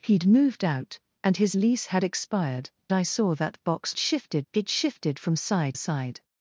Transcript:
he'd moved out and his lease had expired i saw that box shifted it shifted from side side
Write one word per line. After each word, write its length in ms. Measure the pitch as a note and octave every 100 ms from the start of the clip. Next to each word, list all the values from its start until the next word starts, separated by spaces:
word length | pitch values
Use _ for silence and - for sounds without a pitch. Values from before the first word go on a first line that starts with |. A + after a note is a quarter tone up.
he'd 220 | - G3
moved 400 | F3+ A#3+ C#4+ -
out 340 | F3 C3 - - _ _
and 140 | G3 F#3
his 180 | G#3
lease 340 | F#3+ A3 B3 -
had 160 | F#3
expired 680 | F#3 - - G#3 D3+ B2+ C3+ _ -
i 100 | F#3+
saw 340 | F3+ - G#3 D3+
that 260 | D#3 -
box 320 | - D#3+ - -
shifted 500 | - D4+ - D#3 C#3
it 160 | G#3+ G3+
shifted 500 | - D#4 - D#3+ C#3
from 180 | - D#3+
side 400 | - F#3+ C#3+ -
side 460 | - D3 B2+ - _ _